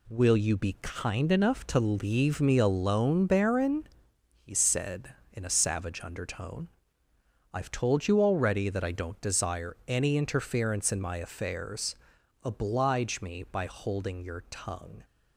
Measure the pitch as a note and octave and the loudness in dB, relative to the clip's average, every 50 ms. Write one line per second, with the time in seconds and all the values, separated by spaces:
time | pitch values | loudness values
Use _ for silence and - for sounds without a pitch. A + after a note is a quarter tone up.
0 | _ - A2 A#2 B2 A#2 A2+ A2 G#2 A2 G#2+ G2+ - G2 F#2+ - - - - - | _ -8 2 4 6 6 6 6 6 2 2 2 2 -2 -4 -4 -8 -8 -8 -2
1 | - A#2+ G2 A#2+ C#3+ D#3+ F#3 F#3+ G3+ A3+ - - - - - C3 A2+ G#2+ G#2 G2+ | -2 0 0 2 2 4 4 4 4 2 2 0 -6 0 2 2 4 4 2 0
2 | G#2 G2+ A2 B2 C3+ D3+ D3 - D3 C#3 C3 B2+ A2 G2+ F#2+ F#2 F#2 G2 G2+ G#2+ | 0 0 2 2 2 2 2 2 4 4 6 6 6 4 4 2 2 2 2 2
3 | A#2 C3+ D#3+ F3+ F#3+ F3+ F#3+ F#3+ G3+ A3 A#3+ B3+ C4+ C#4 C#4+ D4+ D#4 - - - | 2 2 2 2 4 4 4 4 4 2 2 2 2 2 0 -2 -4 -8 -20 -20
4 | _ _ _ _ _ _ _ _ _ - G2 - - - - F2 F2 F#2+ F#2 G2+ | _ _ _ _ _ _ _ _ _ -6 -2 0 2 2 2 0 -2 -6 -8 -10
5 | - - - - _ _ - - F#2 - - - - - D#2+ E2+ F2 E2+ E2 - | -12 -16 -20 -20 _ _ -14 -10 -6 -2 0 0 2 0 0 -2 -4 -6 -8 -8
6 | - F2 F2 F2+ F2+ - - - E2+ - - - E3+ E3+ _ _ _ _ _ _ | -10 -10 -10 -10 -10 -10 -10 -10 -10 -10 -10 -10 -12 -12 _ _ _ _ _ _
7 | _ _ _ _ _ _ _ _ _ _ - G2 F#2 - - - B2 B2 C3+ D3 | _ _ _ _ _ _ _ _ _ _ -10 -10 -8 -8 -6 -2 2 2 2 2
8 | - - G#3 G#3 G#3 G3+ G3 D#3+ B2 G#2+ G2+ G2 G2 G2+ F#2 F#2 F2+ F2 F2 - | 4 4 4 6 6 4 4 4 2 2 2 2 0 0 0 0 -2 -2 -2 -4
9 | F2 E2 F2 - - G#2 F#2+ - G2+ F2 F2 E2+ E2+ F2 - - - - B2 B2 | -6 -6 -8 -6 -4 -2 0 0 0 0 -2 -4 -6 -10 -12 -14 -6 -4 -2 0
10 | C#3 D3 C#3+ D3 D3 - - C3+ - - - A#2+ A2+ A2 G#2+ G2+ - - G#2+ G2 | 2 2 2 0 0 0 -2 -4 -2 0 -2 0 0 0 0 0 -2 -2 -2 -2
11 | F#2+ F2 F2 F2 E2+ - - - G#2+ F2+ F2+ F2 F2 G2 G#2 A2 - - - - | -4 -4 -6 -6 -8 -10 -8 -6 -6 -6 -4 -6 -8 -10 -8 -6 -6 -8 -8 -10
12 | - - _ _ _ _ _ _ - C3 G#2+ - A2 G2+ A2+ B2+ C3 C3+ C3 B2+ | -20 -20 _ _ _ _ _ _ -10 -10 -6 -4 -4 -2 0 2 2 2 2 0
13 | A#2+ A2 - - G#2 F2 F2 F2 F2+ - - G2 F#2 E2+ - - - - G2 G2 | -2 -4 -4 -8 -8 -10 -10 -10 -12 -6 -6 -6 -6 -6 -10 -8 -6 -4 -4 -2
14 | F#2+ G2 F2+ F2+ F2+ F2+ E2+ F2 - - - - - - F2+ F2 E2+ F2 G#2 - | -4 -6 -6 -6 -8 -10 -10 -10 -12 -14 -16 -12 -10 -10 -10 -10 -12 -18 -18 -20
15 | - _ _ _ _ _ _ | -20 _ _ _ _ _ _